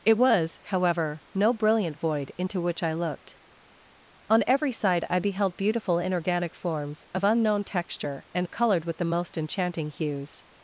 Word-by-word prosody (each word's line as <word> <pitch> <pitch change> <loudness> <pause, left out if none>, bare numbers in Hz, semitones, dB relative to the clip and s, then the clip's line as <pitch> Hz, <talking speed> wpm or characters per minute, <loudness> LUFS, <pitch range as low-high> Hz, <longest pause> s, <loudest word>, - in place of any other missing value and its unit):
It 225 0 +6
was, 225 -10 +3
however, 170 -5 0
no 210 +5 +4
brilliant 215 -8 +2
void 150 -3 -2
into 185 +1 -2
which 175 -1 -1
I 165 -2 0
looked. 165 -2 -5 0.9
On 225 +1 +6
every 275 +2 +3
side 185 -7 +1
I 180 - +2
beheld 195 -1 -1
beautiful 205 -4 +1
inorganic 175 -1 -1
forms, 150 -4 -5
of 190 +1 -2
unknown 210 -1 +3
texture, 170 -7 -4
and 180 0 -1
colored 200 -9 +2
with 165 -1 -4
the 175 - -1
most 170 +1 -1
enchanting 165 -1 -1
hues. 145 -2 -4
175 Hz, 160 wpm, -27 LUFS, 160-205 Hz, 0.9 s, It